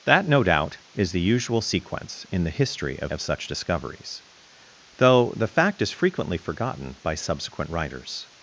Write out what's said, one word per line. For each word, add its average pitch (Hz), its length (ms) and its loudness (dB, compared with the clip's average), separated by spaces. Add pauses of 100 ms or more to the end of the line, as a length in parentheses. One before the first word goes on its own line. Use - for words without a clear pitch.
That 175 220 4
no 143 160 6
doubt 80 360 2 (160)
is 95 160 0
the 90 100 0
usual 113 400 2
sequence - 680 -6
in 90 120 0
the 80 60 0
history 76 520 -4
of 71 120 -4
of 76 120 -6
such - 260 -4
discoveries, - 760 -6 (760)
though 127 400 6
the 110 100 0
fact 190 360 0
is 196 80 0
frequently 135 480 -2
forgotten 73 640 -6
by 80 100 -2
subsequent 78 560 -6
writers. 73 600 -6 (140)